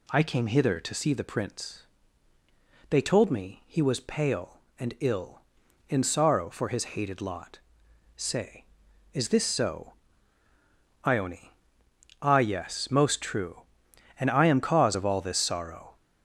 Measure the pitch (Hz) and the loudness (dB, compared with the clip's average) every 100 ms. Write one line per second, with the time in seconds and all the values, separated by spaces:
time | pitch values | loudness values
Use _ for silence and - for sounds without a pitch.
0 | - 143 156 131 117 131 127 82 - - | 0 0 2 0 2 2 2 0 -6 -4
1 | 156 123 98 117 98 - - - _ _ | -2 -2 -2 -4 -4 -8 -16 -16 _ _
2 | _ _ _ _ _ _ _ _ - 147 | _ _ _ _ _ _ _ _ 0 0
3 | - 196 220 120 95 - _ 165 139 120 | 4 4 4 0 -4 -16 _ 0 0 -2
4 | - - 147 95 92 - _ - 123 - | -6 -4 -2 -2 -6 -18 _ -10 -10 -4
5 | 135 101 87 - _ _ _ _ _ 139 | -2 -2 -6 -18 _ _ _ _ _ -2
6 | 127 - 156 117 87 - 110 120 - - | 0 2 2 2 -2 -6 -4 -4 -6 -6
7 | 101 92 98 87 - - _ _ _ _ | -8 -6 -8 -8 -14 -20 _ _ _ _
8 | _ - - 127 95 - _ _ _ _ | _ -10 -6 -6 -8 -16 _ _ _ _
9 | _ - 120 226 - - 107 78 - _ | _ -6 0 0 0 -2 -2 -4 -14 _
10 | _ _ _ _ _ _ _ _ _ _ | _ _ _ _ _ _ _ _ _ _
11 | - 120 92 85 - _ _ _ _ _ | 0 0 -2 -10 -20 _ _ _ _ _
12 | _ _ 143 139 113 92 - - - 131 | _ _ 2 4 2 -2 -6 -10 -2 2
13 | 147 - - 110 87 - _ _ _ - | 2 0 -4 -6 -6 -12 _ _ _ -20
14 | _ - 127 127 160 135 - 160 120 98 | _ -6 0 6 6 6 4 4 4 4
15 | 101 98 92 90 - 87 85 82 - _ | 0 0 -2 -2 -2 -4 -8 -14 -20 _
16 | _ _ | _ _